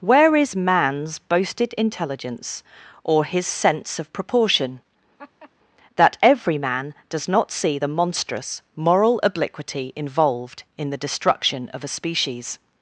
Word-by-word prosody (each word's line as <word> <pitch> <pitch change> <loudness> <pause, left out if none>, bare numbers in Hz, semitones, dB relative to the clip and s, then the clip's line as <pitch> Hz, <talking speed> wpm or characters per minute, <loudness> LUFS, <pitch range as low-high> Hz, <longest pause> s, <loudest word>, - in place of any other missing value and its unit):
Where 290 +10 +7
is 290 -7 +2
man's 160 -5 +1
boasted 190 +7 -1
intelligence, 160 - -4 0.4
or 155 -1 +3
his 180 +3 -2
sense 155 -2 0
of 155 -1 -8
proportion, 190 - +1 1.1
that - - +5
every 175 - +5
man 130 +1 -3 0.2
does 155 -3 -5
not 210 +4 +2
see 145 -2 -1
the 145 0 -2
monstrous 175 +4 -3
moral 190 +9 +3
obliquity 150 -8 -3
involved 140 -4 -1
in 150 -2 -5
the 140 - -5
destruction 135 -2 0
of - - -11
a - - -5
species! 140 -6 -3
155 Hz, 125 wpm, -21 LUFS, 140-185 Hz, 1.1 s, Where